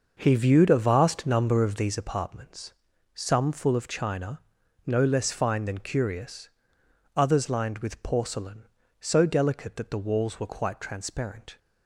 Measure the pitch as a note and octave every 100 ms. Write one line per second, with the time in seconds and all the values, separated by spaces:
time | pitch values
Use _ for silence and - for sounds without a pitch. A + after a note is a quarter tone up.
0 | _ _ D3 B2+ B2+ C#3+ F3 C3+ A2+ A#2+
1 | E3 - C#3 A#2 A#2 A#2 A2+ G2+ G#2 G2+
2 | - G2+ F2+ - - - - _ _ _
3 | _ - - B2+ C#3 D3+ C#3+ B2 - -
4 | A2 F#2+ F#2 D3 _ _ _ _ - A#2+
5 | C3+ C3 - - A#2+ G#2+ G#2 F#2+ - C3+
6 | A#2 F2 A#2 - - _ _ _ _ _
7 | _ - C#3 D3+ - A#2+ A2 G#2+ A2+ -
8 | - B2 A2+ - F#2+ G#2+ - _ _ _
9 | - D#3+ E3+ D3 C#3+ C3+ - - A2+ A2
10 | G#2 G#2+ A2+ - G#2 - G2+ F#2+ - G2
11 | - - A2+ G#2+ - - _ _